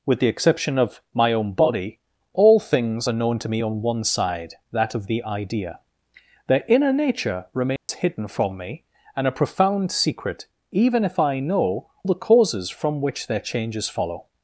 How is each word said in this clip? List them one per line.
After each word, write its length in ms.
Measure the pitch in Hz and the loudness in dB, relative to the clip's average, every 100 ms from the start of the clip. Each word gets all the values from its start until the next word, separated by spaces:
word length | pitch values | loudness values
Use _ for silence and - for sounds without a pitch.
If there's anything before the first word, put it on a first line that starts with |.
With 140 | - 123 | 0 2
the 80 | 120 | 2
exception 520 | - 165 160 - 135 | 2 2 2 -2 0
of 220 | 120 - _ | 0 -2 _
my 180 | 120 117 | 0 2
own 220 | 113 107 | 2 -2
body, 460 | 95 156 110 92 - _ _ _ | 2 2 2 -6 -12 _ _ _
all 260 | - 214 220 | 6 6 6
things 480 | - 131 117 113 120 | 4 0 0 -2 -2
are 80 | |
known 240 | 113 117 117 | 0 0 -2
to 80 | 113 | -2
me 140 | 113 | -2
on 200 | 113 110 | -2 -2
one 220 | 117 117 | -2 -2
side, 500 | 110 - 92 87 82 - _ | -2 -2 -2 -4 -10 -16 _
that 220 | 113 113 | -2 -2
of 120 | 117 101 | -4 -4
the 160 | 113 | -4
idea. 540 | 110 104 101 110 90 80 _ _ _ _ _ _ - | -4 -8 -6 -6 -6 -10 _ _ _ _ _ _ 0
Their 160 | 135 - | 0 4
inner 240 | 254 285 | 2 4
nature 540 | 269 294 - 113 92 - | 2 0 -2 -4 -6 -6
remains 400 | 127 127 135 - | -4 -2 -4 -8
hidden 340 | - 180 - 107 | -4 -4 -2 -8
from 280 | - 101 95 | -2 -2 -2
me 280 | 90 151 _ _ _ - | -10 -12 _ _ _ -2
and 100 | 131 | -2
a 60 | |
profound 580 | 131 147 - 190 202 190 | 0 -2 2 2 2 -2
secret, 560 | - - - 98 87 - _ _ | -2 -2 -2 -6 -6 -14 _ _
even 340 | 185 247 233 | 0 2 2
if 140 | 202 - | 0 0
I 220 | 147 135 | 0 0
know 480 | 143 196 98 104 - _ | -2 0 0 -2 -8 _
the 100 | 185 | -4
causes 540 | - - 240 214 101 90 | -4 4 6 6 0 -8
from 320 | - 151 147 | -4 -4 -2
which 260 | 139 - - | -4 -6 -6
their 140 | 110 | -6
changes 480 | - 123 113 107 - | -4 -6 -4 -6 -6
follow. 360 | - 85 82 _ _ | -6 -6 -6 _ _